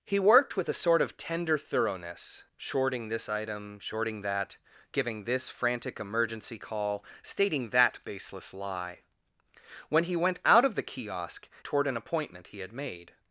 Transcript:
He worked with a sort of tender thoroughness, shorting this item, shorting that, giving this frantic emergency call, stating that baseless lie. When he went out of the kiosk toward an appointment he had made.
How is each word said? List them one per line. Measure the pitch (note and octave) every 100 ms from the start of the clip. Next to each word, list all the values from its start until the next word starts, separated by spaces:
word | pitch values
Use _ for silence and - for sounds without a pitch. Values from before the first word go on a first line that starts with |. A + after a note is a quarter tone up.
He | - G3+
worked | G3 A#3+ C#4 -
with | E3+
a |
sort | C#3+ F3 E3
of | C3+
tender | - - E3+ E3 D3+
thoroughness, | - C3 A2+ F#2 F2 F2 - - - _
shorting | - C3+ C3 B2+ A2
this | A2+ -
item, | G#2+ G#2+ G#2 G#2 G#2
shorting | - A2 A2+ A2
that, | G2+ G2 G2 - _ - _
giving | C#3 A#2+ G#2+
this | G#2 B2+ -
frantic | - B2 A#2+ C3 -
emergency | G2+ A2 A2+ A2+ - A2
call, | - G#2+ G#2 G#2 - -
stating | - - G3 D3+ A#2
that | B2 A#2+ -
baseless | - G2 - F#2+ -
lie. | F#2+ G2 F#2 F2+ F2 _ _ _ _ _ - - - -
When | D#3
he | E3+
went | F3 F3+ F3+
out | - G3+
of | B3+
the | E3
kiosk | - - G#2+ F#2 E2+ - - -
toward | - C#3+ C#3+
an | A#2+
appointment | - E3 - F2+ -
he | G#2
had | F#2+
made. | A#2 C#3 F2 F2 _ _